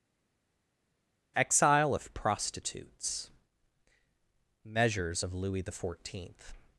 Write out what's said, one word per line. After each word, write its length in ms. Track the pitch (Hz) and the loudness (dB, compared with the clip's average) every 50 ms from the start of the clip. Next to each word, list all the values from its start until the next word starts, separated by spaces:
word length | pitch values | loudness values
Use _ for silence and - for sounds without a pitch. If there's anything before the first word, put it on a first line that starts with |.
| _ _ _ _ _ _ _ _ _ _ _ _ _ _ _ _ _ _ _ _ _ _ _ _ _ _ _ | _ _ _ _ _ _ _ _ _ _ _ _ _ _ _ _ _ _ _ _ _ _ _ _ _ _ _
Exile 560 | 117 131 - - - 170 147 143 147 151 147 110 | 0 2 4 4 6 6 6 6 6 4 2 0
of 220 | - - - | -2 -4 -8
Prostitutes. 1160 | - - - 107 104 - - - - - - - - 92 - - _ _ - - - - - - - _ _ _ _ _ _ _ _ _ _ _ _ _ _ _ _ _ _ _ _ _ _ _ _ _ _ | -16 -2 0 0 0 0 -2 -6 -8 -6 -8 -8 -8 -8 -14 -14 _ _ -8 -6 -6 -6 -10 -12 -20 _ _ _ _ _ _ _ _ _ _ _ _ _ _ _ _ _ _ _ _ _ _ _ _ _ _
Measures 580 | 110 107 113 117 117 101 101 87 82 85 - | -4 2 2 2 4 2 0 -2 -2 -2 -2
of 100 | 104 92 | -4 -4
Louis 300 | 90 90 92 98 95 95 | -4 -2 -2 0 -2 -2
the 100 | 90 - | -4 -6
Fourteenth. 840 | - - - 90 85 - _ - - 98 87 - - - - - - - - - _ | -8 -6 -6 -6 -6 -8 _ -12 -12 -12 -14 -14 -18 -18 -16 -16 -16 -16 -18 -20 _